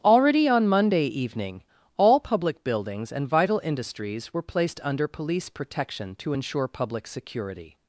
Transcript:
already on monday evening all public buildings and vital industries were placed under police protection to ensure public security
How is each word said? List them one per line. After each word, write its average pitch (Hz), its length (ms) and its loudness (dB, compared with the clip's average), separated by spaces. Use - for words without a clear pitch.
already 285 440 6
on 233 200 4
monday 196 380 4
evening 110 560 -4
all 226 240 6
public 170 420 -4
buildings 107 480 -4
and 139 160 -4
vital 185 380 2
industries 113 680 -6
were 165 120 -6
placed 170 400 -2
under 143 240 -2
police 170 420 -6
protection 113 680 -8
to 151 180 -6
ensure 135 360 -4
public 117 400 -6
security 95 720 -10